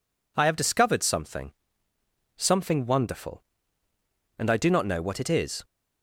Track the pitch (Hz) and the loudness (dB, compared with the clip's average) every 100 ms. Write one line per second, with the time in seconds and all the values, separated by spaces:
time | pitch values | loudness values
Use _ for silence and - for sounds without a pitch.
0 | _ _ _ - 151 160 - - 233 139 | _ _ _ 0 2 2 -2 2 4 4
1 | - 82 78 69 69 _ _ _ _ _ | 0 -2 -4 -10 -10 _ _ _ _ _
2 | _ _ _ _ - 185 - 156 120 135 | _ _ _ _ 0 0 2 -2 2 0
3 | 113 - - - _ _ _ _ _ _ | 0 -4 -10 -14 _ _ _ _ _ _
4 | _ _ _ - 113 113 165 180 101 85 | _ _ _ -6 0 2 2 2 0 -2
5 | 87 95 127 160 76 - - _ _ _ | -2 -4 -2 -2 -2 -8 -14 _ _ _